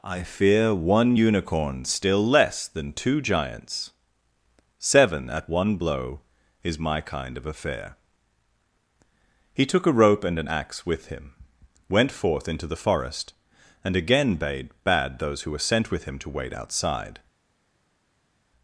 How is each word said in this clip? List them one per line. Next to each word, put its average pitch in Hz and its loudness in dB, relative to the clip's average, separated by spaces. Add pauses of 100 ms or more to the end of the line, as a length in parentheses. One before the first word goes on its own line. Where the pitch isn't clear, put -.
"I 90 -6
fear 104 4
one 104 4
unicorn 85 2
still 98 0
less 131 2
than 71 -8
two 143 -2
giants. 80 -4 (880)
Seven 85 4
at 76 -6
one 95 2
blow, 69 -4 (420)
is 80 -4
my 78 -2
kind 65 -10
of 64 -12
affair." 65 -8 (1600)
He 135 2
took 180 2
a 160 4
rope 107 6
and 87 -2
an 76 -4
axe - -6
with 82 -4
him, - -14 (560)
went 113 2
forth 80 -2
into 80 -6
the 80 -6
forest, 80 -4 (520)
and 95 0
again 113 2
bade 69 -6 (120)
bade 67 0
those 73 -6
who 78 -6
were 73 -6
sent - 0
with 85 -4
him 67 -10
to 76 -12
wait 69 -8
outside. 58 -6 (1400)